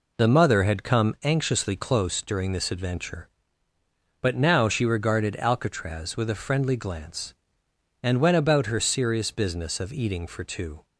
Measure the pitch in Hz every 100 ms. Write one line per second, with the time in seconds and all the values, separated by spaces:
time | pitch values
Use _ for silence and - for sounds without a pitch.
0 | _ - 113 143 170 104 95 101 - 120
1 | 107 - 143 160 - 117 - 98 - 123
2 | 90 - - 98 92 92 - 92 92 87
3 | - 87 - _ _ _ _ _ _ _
4 | _ _ 127 123 151 165 110 - 120 113
5 | 110 110 107 101 117 123 104 - 92 80
6 | 82 - 113 107 - 139 131 127 101 82
7 | 80 - - _ _ _ _ _ _ _
8 | 123 123 165 175 147 147 110 113 - -
9 | 120 113 104 - 98 85 82 - 95 151
10 | 110 90 85 - 87 - 85 73 _